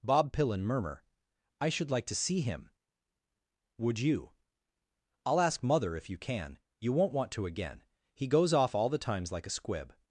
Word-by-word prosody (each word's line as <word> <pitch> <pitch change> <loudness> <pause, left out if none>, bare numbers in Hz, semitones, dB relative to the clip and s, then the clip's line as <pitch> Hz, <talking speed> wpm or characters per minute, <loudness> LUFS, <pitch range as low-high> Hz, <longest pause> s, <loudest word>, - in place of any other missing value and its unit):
Bob 140 +1 +4
Pillin 120 -11 +1
murmur: 115 0 -2 0.6
"I 155 - +2
should 160 -2 -1
like 125 -3 +1
to - - -3
see 185 0 +2
him." 120 -7 -5 1.1
"Would 115 -1 0
you? 145 +3 +1 0.9
I'll - - +4
ask 170 -3 +3
mother 130 - +2
if 80 - -10
you 95 - -7
can. 90 - -6 0.2
You 120 +2 0
won't 185 +8 +4
want 130 -5 -1
to 105 - -3
again; 85 -2 -7 0.3
he 135 - -3
goes 165 +5 +5
off 130 -4 +5
all 105 +1 +3
the 150 - +1
times 100 - -3
like - - -6
a - - -7
squib." - - -5
130 Hz, 185 wpm, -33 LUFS, 110-155 Hz, 1.1 s, goes